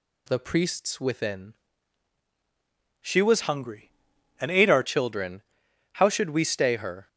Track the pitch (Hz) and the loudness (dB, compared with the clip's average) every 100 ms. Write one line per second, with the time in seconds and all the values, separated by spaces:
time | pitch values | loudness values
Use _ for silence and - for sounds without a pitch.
0 | _ _ - 127 - 170 175 - - - | _ _ -6 -6 -2 -2 -2 -6 -10 -4
1 | 131 117 110 98 98 - _ _ _ _ | -4 -4 -6 -6 -14 -20 _ _ _ _
2 | _ _ _ _ _ _ _ _ _ _ | _ _ _ _ _ _ _ _ _ _
3 | - 185 208 220 - 143 117 107 _ _ | -2 2 4 2 0 -6 -8 -16 _ _
4 | _ _ _ _ 135 185 208 139 - 151 | _ _ _ _ 0 4 6 6 4 -2
5 | 123 107 92 92 _ _ _ _ _ - | -2 -4 -8 -10 _ _ _ _ _ 0
6 | 202 - 185 151 160 - 131 117 101 90 | 2 2 -2 0 -2 0 0 0 -6 -10
7 | - | -18